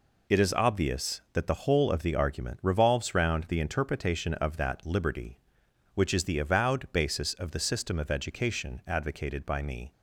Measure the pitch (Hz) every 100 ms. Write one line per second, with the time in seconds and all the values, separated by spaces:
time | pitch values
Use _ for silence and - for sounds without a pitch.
0 | _ _ _ 98 98 - 120 98 71 64
1 | - - _ - 87 85 - 143 143 80
2 | 87 71 71 - 60 62 92 95 113 123
3 | - 92 82 82 - 85 78 - 139 101
4 | 92 82 85 80 78 78 67 - 78 95
5 | 80 65 57 - _ _ _ _ _ -
6 | 95 95 85 80 76 92 123 131 - 87
7 | 73 - 76 - 82 - - - - 85
8 | 73 73 - - 120 - 73 62 - 85
9 | 76 - 71 69 67 71 73 60 62 _